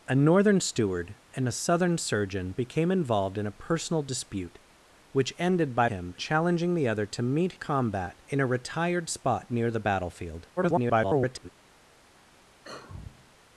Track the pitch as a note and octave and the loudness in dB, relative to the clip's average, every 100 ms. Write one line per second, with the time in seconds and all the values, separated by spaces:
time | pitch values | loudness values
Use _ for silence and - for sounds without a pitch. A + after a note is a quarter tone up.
0 | - C3+ D3 F#3 G#3 F#3+ - - G#2 F2+ | 2 4 6 6 6 4 2 0 0 0
1 | F2 - - - B2+ - - E3+ F3 E3+ | -6 -14 -14 -4 -4 -2 0 2 2 0
2 | - A2 G2 G2 F#2 F#2+ A#2+ - E3+ F#3+ | 0 0 0 -4 -4 -4 -4 0 0 0
3 | C3+ G#2+ G2 G2+ G#2 - - E3 - E3 | 2 0 0 -2 -6 -8 -4 -4 0 -4
4 | C#3 B2+ - G2+ F2 - - - - - | -2 -8 -6 -8 -8 -14 -20 -20 -20 -20
5 | - C3+ C3 - F3 F#3 D3 A#2+ A#2 F#2+ | -2 0 0 0 0 2 2 2 2 0
6 | F2 F#2 - D#3 E3+ F3 F3 F3 B2+ G#2+ | -8 -10 -2 0 2 2 2 2 2 0
7 | G#2 - B2 D3 F3+ - - C#3+ A#2+ G2 | -2 -2 0 0 -2 -4 -2 0 0 -2
8 | F2+ - - C#3 C3 B2 - E3 E3+ F3 | -6 -10 -6 -2 0 -2 -4 -4 -2 -2
9 | E3 - C#3 G#2 - A#2+ A#2 A2+ G#2+ F#2+ | -4 -4 0 0 -2 0 0 0 0 0
10 | F2+ - F2 D#2+ - - F#3 E3 A#2+ A2+ | -2 -8 -10 -10 -8 -2 2 2 4 2
11 | G2 D3 B2+ - F2+ - - - - - | 4 2 2 -4 -18 -20 -20 -20 -20 -20
12 | - - - - - - - - - - | -20 -20 -20 -20 -20 -20 -16 -16 -14 -16
13 | - - - - - | -16 -20 -20 -20 -20